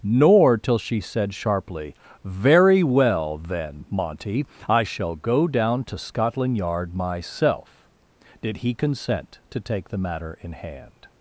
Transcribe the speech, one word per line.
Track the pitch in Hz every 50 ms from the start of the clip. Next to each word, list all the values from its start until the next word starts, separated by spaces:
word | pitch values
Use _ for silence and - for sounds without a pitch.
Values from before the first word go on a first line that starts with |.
| -
Nor | 98 113 127 147 165 208 208 165 135 120
till | 107 - - 120 110
she | - - 120 107
said | - - - 113 104 101 98
sharply: | - - 113 104 98 - - 90 80 78 73 - _ _ - - _ -
"Very | 98 92 95 101 135 156 175 185 190 190 196 175
well, | 135 123 135 135 120 98 82 78 78 78
then, | 78 82 82 92 85 80 76 71 76 76
Monty, | - 101 95 87 80 76 - - 110 98 131 143 - _ - - -
I | 110 117 113
shall | - - - 101 85 82
go | 78 - 113 120 139 165 170
down | 135 120 110 113 120 131 131
to | - - 87
Scotland | - - - 123 110 117 - 135 127 131 123
Yard | 104 90 87 85 87 90 85 87
myself," | 92 92 90 90 87 87 - - - - 98 76 - - _ _ _ _ _ _ _ _ _ _ _ _ - - _
did | - 110 104 -
he | - 123 120
consent | - 151 147 139 - - - 113 80 69 _ - _ _ _
to | - 123
take | - - 113 98 90
the | - -
matter | 98 92 90 85 - 82 80 - _
in | - 87 80
hand. | - - 85 - - 120 113 _ _ - - _ _